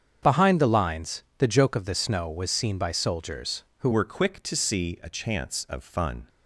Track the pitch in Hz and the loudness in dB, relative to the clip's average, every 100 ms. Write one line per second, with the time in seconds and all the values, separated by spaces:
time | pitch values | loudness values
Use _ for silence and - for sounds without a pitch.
0 | _ _ 151 135 190 180 131 110 90 80 | _ _ 2 6 4 6 4 4 2 -4
1 | 85 - _ _ 127 120 135 110 95 90 | -8 -12 _ _ 2 4 4 0 -4 -4
2 | - 95 82 80 92 - 113 95 87 - | -2 -2 -2 -6 -4 -2 -2 -2 -2 -2
3 | - 85 87 67 62 - _ _ 131 208 | -2 -4 -6 -10 -8 -10 _ _ 2 2
4 | 196 - 196 - - 160 - 98 87 - | 0 0 -2 -2 -8 -4 -2 -2 -4 -6
5 | 85 - 117 104 64 - - 67 - - | -12 -10 -4 -4 -4 -8 -8 -12 -8 -4
6 | 80 60 62 _ | -4 -6 -14 _